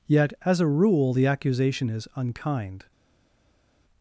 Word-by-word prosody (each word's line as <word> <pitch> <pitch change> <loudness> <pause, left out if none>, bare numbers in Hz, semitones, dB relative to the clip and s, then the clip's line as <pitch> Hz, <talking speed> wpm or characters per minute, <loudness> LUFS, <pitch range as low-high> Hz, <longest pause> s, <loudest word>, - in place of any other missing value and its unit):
Yet 150 -1 +3
as 185 0 +2
a 175 - +3
rule 150 -3 +3
the 130 +1 +2
accusation 135 -2 0
is 110 0 -7
unkind. 120 -5 -6
135 Hz, 120 wpm, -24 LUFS, 125-150 Hz, -, Yet